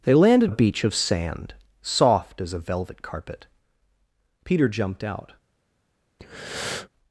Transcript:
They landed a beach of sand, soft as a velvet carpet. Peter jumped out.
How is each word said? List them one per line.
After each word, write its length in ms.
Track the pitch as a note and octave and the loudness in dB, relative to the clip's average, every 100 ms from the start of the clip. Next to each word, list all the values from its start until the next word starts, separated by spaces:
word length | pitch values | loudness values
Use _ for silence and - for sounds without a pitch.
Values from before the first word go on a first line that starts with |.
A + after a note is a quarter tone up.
They 100 | - | 4
landed 360 | C#3+ G3+ B3 | 6 6 6
a 60 | A3+ | 4
beach 340 | G#2 A2 - | 2 2 2
of 100 | A2 | -2
sand, 600 | - - F2+ E2 - - - _ _ | -2 -2 -2 -4 -8 -12 -18 _ _
soft 600 | - - C#3 G#2+ - - | -8 2 4 4 -2 -12
as 120 | F2 | -8
a 60 | F2 | -8
velvet 440 | E2 F2+ F#2 - | -6 -6 -6 -12
carpet. 440 | - D#2+ - - - _ _ _ _ _ _ _ _ _ | -12 -12 -12 -16 -18 _ _ _ _ _ _ _ _ _
Peter 240 | - F#3 C3 | -4 0 0
jumped 340 | G#2 F#2+ F#2+ | 0 -6 -6
out. 300 | G#2+ - - _ _ _ _ _ _ _ _ _ - - - - - - - _ _ | -10 -10 -14 _ _ _ _ _ _ _ _ _ -20 -18 -14 -10 -10 -10 -14 _ _